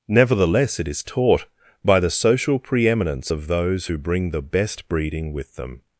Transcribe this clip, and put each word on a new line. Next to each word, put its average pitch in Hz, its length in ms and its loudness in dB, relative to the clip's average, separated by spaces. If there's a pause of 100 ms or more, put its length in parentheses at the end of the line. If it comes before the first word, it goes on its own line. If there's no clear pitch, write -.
Nevertheless 113 720 4
it 80 80 -4
is 73 160 -8
taught 120 420 2 (380)
by 95 160 6
the 87 100 0
social 127 500 0
preeminence 113 720 0
of 76 180 -4
those 87 400 -2
who 82 140 -4
bring 87 320 -2
the 78 120 -4
best 92 460 -4
breeding 78 440 -4
with 71 240 -10
them. 64 260 -12 (180)